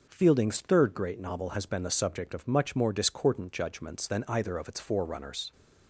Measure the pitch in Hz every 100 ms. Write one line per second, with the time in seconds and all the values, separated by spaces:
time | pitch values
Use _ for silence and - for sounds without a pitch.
0 | _ - 180 135 107 - - 180 123 101
1 | 90 90 92 87 92 104 - 95 90 -
2 | 98 - 90 85 - 139 - 131 117 101
3 | 101 - 139 117 90 - 85 - 80 82
4 | - 101 120 117 101 87 - - - 104
5 | 85 73 69 - - _ _ _